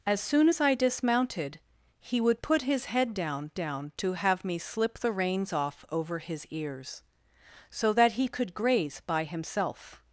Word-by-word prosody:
As 205 0 +2
soon 295 +8 +5
as 330 -2 +4
I 280 -2 +6
dismounted 245 - +1 0.4
he 245 -1 -1
would 235 0 +3
put 315 -2 +2
his 270 -1 0
head 255 -2 +1
down 150 -6 -4
down 145 -4 -5
to 185 -1 -1
have 185 0 +1
me 175 -2 -2
slip 225 +6 -3
the 235 - +1
reins 190 -1 -1
off 145 -1 -3
over 165 +1 -3
his 160 -2 -8
ears, 145 -4 -7 0.7
so 220 -1 +1
that 235 0 +6
he 260 +3 +1
could 245 -6 -4
graze 220 - +1
by 160 -2 0
himself. 160 - -5
195 Hz, 170 wpm, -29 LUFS, 160-245 Hz, 0.7 s, I